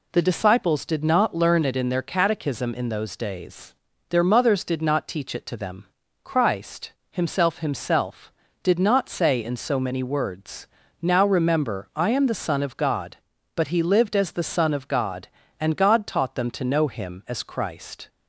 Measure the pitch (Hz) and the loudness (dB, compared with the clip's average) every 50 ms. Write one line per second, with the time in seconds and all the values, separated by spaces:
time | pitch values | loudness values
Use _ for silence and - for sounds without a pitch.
0 | _ _ - 175 160 185 175 - - 214 226 247 - 175 156 143 - - 165 147 | _ _ 0 2 2 2 -2 2 4 4 4 4 2 0 0 0 -2 -4 -4 -2
1 | 151 156 160 180 214 - - 165 170 170 170 170 151 139 120 127 127 123 127 131 | 2 2 4 4 2 2 0 2 2 4 4 4 2 0 0 0 0 0 0 -2
2 | 127 - - 185 185 208 214 208 - 147 123 - 127 120 117 123 123 120 110 107 | -4 -4 -2 0 0 0 0 -2 -2 -4 -2 -2 -4 -4 -2 -4 -4 -2 -2 -2
3 | 107 104 - - 113 104 98 87 85 - - - - - _ _ _ _ _ _ | -4 -6 -6 -6 -6 -6 -6 -8 -10 -14 -16 -18 -20 -20 _ _ _ _ _ _
4 | _ _ - 175 175 180 202 240 247 240 208 185 - - 170 147 160 156 151 156 | _ _ 0 2 4 6 4 4 6 4 2 2 0 -4 -4 0 2 0 0 0
5 | - - - 156 131 - - - _ - 123 107 107 90 92 98 101 _ _ _ | -2 -4 -8 -8 -6 -6 -8 -10 _ -8 -8 -6 -6 -8 -8 -12 -16 _ _ _
6 | _ _ _ _ _ - - 254 240 180 113 98 - - - - - - _ _ | _ _ _ _ _ -2 0 2 2 2 0 -2 -6 -14 -16 -16 -16 -18 _ _
7 | _ _ _ - 175 - - - 170 170 - - 165 151 139 - - - 170 147 | _ _ _ -4 -2 -2 2 2 2 2 2 -2 -4 -4 -4 -4 -2 0 0 0
8 | 101 95 - - - - _ _ _ _ _ _ _ 185 175 165 185 202 233 262 | 0 -2 -8 -16 -20 -20 _ _ _ _ _ _ _ 0 2 4 4 2 2 2
9 | - - - - 180 151 135 120 110 - 127 117 - - 143 131 131 127 127 131 | 0 -4 -4 0 2 2 2 0 -2 -4 -6 -6 -4 -2 -2 -2 0 -2 -2 -4
10 | 131 123 139 143 127 101 90 95 - - - - - _ _ _ _ _ _ _ | -4 -2 -2 -2 -2 -4 -4 -8 -14 -16 -16 -18 -18 _ _ _ _ _ _ _
11 | - 175 180 185 202 202 196 175 165 170 165 156 143 120 101 95 - _ _ 151 | 0 2 4 4 4 4 4 4 4 4 2 2 0 -2 -4 -6 -8 _ _ -2
12 | 170 202 247 277 285 247 220 - - - 147 139 143 135 - - 151 139 123 98 | 0 0 2 2 2 0 0 -2 -2 -2 0 0 -2 -4 -4 -2 -2 0 0 -2
13 | 87 95 - _ _ _ _ _ _ _ _ - 160 135 165 170 165 170 196 214 | -4 -8 -14 _ _ _ _ _ _ _ _ -2 -2 0 0 0 2 4 4 4
14 | 233 208 - 202 196 - - 175 165 - - 175 165 156 151 143 131 _ 143 123 | 2 2 2 0 0 0 -2 -6 -6 -2 0 0 0 2 0 -2 -2 _ -2 0
15 | 113 98 90 95 98 _ _ _ _ _ _ _ 156 156 156 - 190 202 220 233 | 0 -2 -4 -8 -12 _ _ _ _ _ _ _ -2 -2 2 2 4 4 4 2
16 | 208 - - 170 135 123 _ 139 117 120 - - 127 123 139 151 156 139 - 113 | 0 -2 -2 -2 -2 -2 _ -4 -4 -4 -4 -4 -2 0 2 2 0 0 -2 -6
17 | 101 90 90 92 - - 123 - - - - 131 110 90 82 85 - - - - | -6 -6 -8 -10 -8 -8 -8 -8 -8 -8 -4 -4 -4 -4 -6 -10 -16 -18 -16 -16
18 | - _ _ _ _ | -18 _ _ _ _